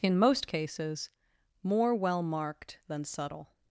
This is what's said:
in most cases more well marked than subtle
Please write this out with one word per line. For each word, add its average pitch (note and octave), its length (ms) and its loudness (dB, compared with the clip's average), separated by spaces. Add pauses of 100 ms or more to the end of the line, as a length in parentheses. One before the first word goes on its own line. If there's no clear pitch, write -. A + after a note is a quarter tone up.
in F#3 160 4
most B3 300 4
cases D#3 640 -4 (500)
more A3 320 2
well F3+ 300 2
marked D#3 640 -4
than D3 160 -4
subtle D3 480 -8 (200)